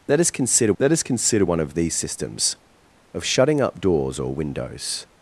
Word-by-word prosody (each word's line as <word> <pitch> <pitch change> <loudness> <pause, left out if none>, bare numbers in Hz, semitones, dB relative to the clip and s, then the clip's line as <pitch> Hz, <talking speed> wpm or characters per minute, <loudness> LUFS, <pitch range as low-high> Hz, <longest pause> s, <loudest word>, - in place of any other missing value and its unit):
Let 145 +2 +3
us 175 - +4
consider 120 -5 +3
let 135 +3 +3
us 165 -1 +3
consider 110 -5 +2
one 85 -2 -1
of 75 -2 -6
these 85 -1 -1
systems - - -1 0.6
of - - -8
shutting 140 +2 +3
up 120 - -2
doors 70 -9 -1
or 65 0 -5
windows. 70 -4 -6
95 Hz, 185 wpm, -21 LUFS, -, 0.6 s, us